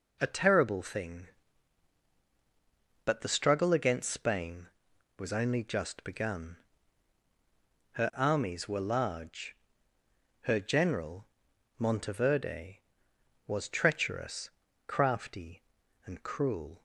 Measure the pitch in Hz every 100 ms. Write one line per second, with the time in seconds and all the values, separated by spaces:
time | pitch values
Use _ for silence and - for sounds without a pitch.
0 | _ _ 139 - 190 190 117 98 - 107
1 | 85 85 92 _ _ _ _ _ _ _
2 | _ _ _ _ _ _ _ _ _ _
3 | - 110 - - 147 147 175 165 135 123
4 | - - 120 98 82 87 90 _ _ _
5 | _ - 92 107 120 123 107 104 85 -
6 | - - 110 92 82 85 _ _ _ _
7 | _ _ _ _ _ _ _ _ _ -
8 | 117 - 139 156 104 87 - 101 98 123
9 | 117 82 82 - - - _ _ _ _
10 | _ _ _ _ - 110 98 143 180 110
11 | 78 92 - _ _ _ _ _ 113 107
12 | - 104 127 143 85 80 85 - _ _
13 | _ _ _ _ - 104 - - 165 -
14 | - - - - - _ _ _ - -
15 | 139 117 - 98 82 87 _ _ _ _
16 | - 90 - - 139 95 76 85